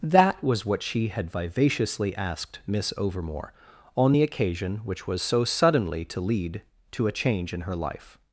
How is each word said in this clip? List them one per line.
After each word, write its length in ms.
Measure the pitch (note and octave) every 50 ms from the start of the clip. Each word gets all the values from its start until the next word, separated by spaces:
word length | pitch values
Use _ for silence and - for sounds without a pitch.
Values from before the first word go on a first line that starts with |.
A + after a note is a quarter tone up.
that 400 | - D#3 E3+ F#3 F#3 G3 G3 - -
was 220 | C3+ A#2+ G#2 G#2+
what 160 | G#2 G2+ F#2+
she 280 | - - - A#2 A2+ G#2+
had 200 | - G#2+ F#2 E2
vivaciously 840 | - F2+ F2 E2+ - B2 C#3 D3 - - A2+ G#2 - - G#2 G2 F#2
asked 440 | - G2 F2+ E2 - - - - - -
Miss 280 | - G2+ G#2 F#2+ - -
Overmore 540 | - G2+ G2 F2 F#2 E2 D#2+ D2+ D2+ - - _ _ - - - - _ - _
on 180 | - B2+ C3+
the 120 | C#3+ D3 D3+
occasion 540 | D3 - - A#2 F#2 F2 E2+ G2 F2+ G2 G#2+
which 280 | A2 G#2 F#2 - -
was 140 | - F#2 F2+
so 240 | - - A#2+ A#2+ A#2+
suddenly 600 | - - - E3+ E3 D#3+ C3 G2+ E2 D#2+ E2 E2
to 160 | - - F#2+
lead 400 | F2+ G2 B2 G#2 E2+ E2+ E2 G#2+ - _ _ _ _ _
to 160 | - - A#2
a 40 | G#2
change 420 | - - - C3+ A2 F#2 F2 E2+ -
in 80 | F2
her 140 | E2+ F2+ F2+
life. 440 | E2+ E2 D2 - - - - - _ _ _